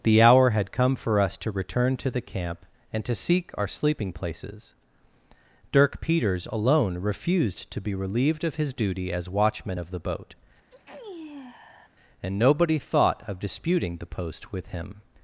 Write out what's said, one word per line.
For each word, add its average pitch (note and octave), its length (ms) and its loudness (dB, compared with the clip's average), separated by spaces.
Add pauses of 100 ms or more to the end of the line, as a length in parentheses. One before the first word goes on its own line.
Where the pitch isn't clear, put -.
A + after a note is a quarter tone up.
The A2 180 6
hour B2+ 300 8
had G#2 200 0
come B2+ 240 2
for G#2+ 240 0
us G2 180 2
to - 140 -6
return B2 460 0
to C3 140 -2
the B2 100 -4
camp F2 440 -6 (260)
and A2 140 -4
to A#2+ 100 -2
seek F3 400 0
our G2+ 120 -2
sleeping B2+ 460 -2
places. - 600 -8 (960)
Dirk C#3 300 4
Peters A2+ 500 0
alone A2 460 2
refused G#2 760 0
to G#2 100 -6
be G2 120 -4
relieved A#2 500 0
of E3 120 -4
his D3 180 -2
duty F#2 400 -2
as F2+ 160 -4
watchman G2+ 500 0
of F2 140 -6
the F#2 80 -4
boat, - 360 -6 (1900)
and G2 160 -4
nobody D3+ 400 4
thought A#2+ 480 2
of F#2+ 120 -8
disputing G#2 580 -2
the E2 100 -10
post - 440 -8
with F#2 180 -6
him. F2 320 -8 (240)